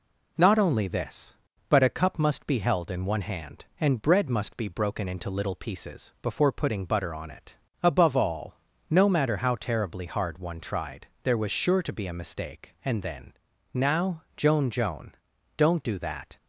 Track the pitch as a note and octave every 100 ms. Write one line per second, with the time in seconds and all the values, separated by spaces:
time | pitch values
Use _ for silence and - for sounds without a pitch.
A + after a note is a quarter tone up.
0 | _ _ _ - F3+ G#3+ F#3+ A2+ F#2+ F2+
1 | D#2 - - _ _ _ _ C#3 C3 -
2 | F#3 - D3+ - - B2+ G2+ F#2+ E2+ F2+
3 | F#2+ G#2+ E2+ F2+ - - - _ D3+ B2
4 | C#3+ F#3+ D#3+ A#2 G2 - G#2+ - G#2 -
5 | F#2+ F#2 G#2 F#2+ G2 F#2 - F#2 F2 -
6 | - _ A#2+ - C#3+ - C#3+ G#2 F#2 G#2+
7 | F2+ D#2 D#2+ - - - _ _ F3 D3
8 | E3 B2+ G2 D#2+ D2 _ _ _ _ D#3+
9 | G3+ F3 C3 G#2 B2+ B2 - A2+ F#2+ F2+
10 | F2 - F2+ D#2+ F2+ E2 - F#2+ D2+ C2
11 | - _ C3 A#2 G#2+ - - F#3 E3 G#2
12 | F#2 F2 E2+ - D#2+ - - _ C3+ A2+
13 | F#2 C#2+ - _ _ _ _ B2+ C#3 D#3
14 | F#3+ E3 _ - D3 D3+ C3+ B2 G#2 D2+
15 | - _ _ _ _ - D3+ E3+ - F#2+
16 | D#2+ D2+ - -